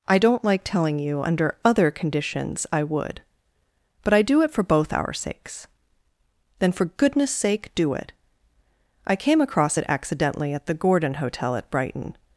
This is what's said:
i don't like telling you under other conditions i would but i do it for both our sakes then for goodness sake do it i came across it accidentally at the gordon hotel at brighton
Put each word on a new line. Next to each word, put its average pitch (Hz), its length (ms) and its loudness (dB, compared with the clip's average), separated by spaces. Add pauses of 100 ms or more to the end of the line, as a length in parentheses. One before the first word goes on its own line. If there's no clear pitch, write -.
i 190 100 4
don't 226 260 4
like 196 200 0
telling 156 360 -2
you 147 260 -4
under 160 380 0
other 214 260 4
conditions 147 800 -4
i 151 120 0
would 147 380 -6 (840)
but - 100 2
i 214 80 6
do 269 200 4
it 311 100 0
for - 100 -2
both 156 320 2
our - 200 -4
sakes - 520 -12 (960)
then 185 120 2
for 180 140 -2
goodness 277 460 2
sake 208 420 -2
do 156 200 0
it - 180 -8 (960)
i 196 100 2
came 302 260 4
across 156 380 0
it - 100 -2
accidentally 147 680 -2
at 143 120 -6
the 170 80 -4
gordon 175 420 2
hotel 127 400 -4
at - 140 -8
brighton - 480 -6 (180)